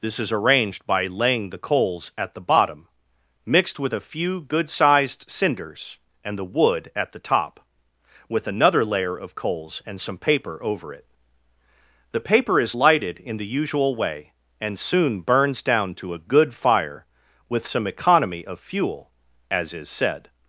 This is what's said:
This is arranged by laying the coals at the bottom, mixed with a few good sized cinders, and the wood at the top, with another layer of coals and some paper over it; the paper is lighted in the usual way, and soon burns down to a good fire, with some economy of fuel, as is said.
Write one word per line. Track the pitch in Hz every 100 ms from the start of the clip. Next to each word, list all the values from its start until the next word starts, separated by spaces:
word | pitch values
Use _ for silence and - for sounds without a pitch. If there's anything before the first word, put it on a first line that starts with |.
This | 110 107
is | 101
arranged | 107 113 135 107 - -
by | 95
laying | 92 92 120 123 98
the | 90
coals | - 143 104 87 - -
at | 95
the | 107
bottom, | 90 151 101 73 _ _ _ _ _ _
mixed | - 160 180 -
with | 135
a | 107
few | - 156 175 185
good | 139 156 151
sized | - 147 143 139 - -
cinders, | - 190 101 82 76 - - _ _
and | 104 101
the |
wood | 92 127 139 85 82 104
at | 92
the | -
top, | - 127 73 _ _ _ _ _ _ _ _
with | 113 -
another | 101 160 165 110
layer | 101 92 90
of | -
coals | - 107 85 80 - -
and | 98
some | - 92
paper | - 143 92 80
over | 120 101 78
it; | 69 _ _ _ _ _ _ _ _ _ _ _
the | 170
paper | - 226 254 170
is | 117
lighted | 120 147 160 92 85
in | - 110
the | 104
usual | 131 151 147 139
way, | 117 92 76 73 _ _ _
and | 107 101
soon | - 185 156 101
burns | 82 127 143 131
down | - 113 98
to | 87 92
a | 85
good | 85 139 156
fire, | - 131 107 78 71 _ _ _ _ _
with | 120
some | - 123 104
economy | - - 170 107 85
of | 92 90
fuel, | - 196 139 73 - _ _ _ _
as | 95 80
is | 85 76
said. | - 117 73 - _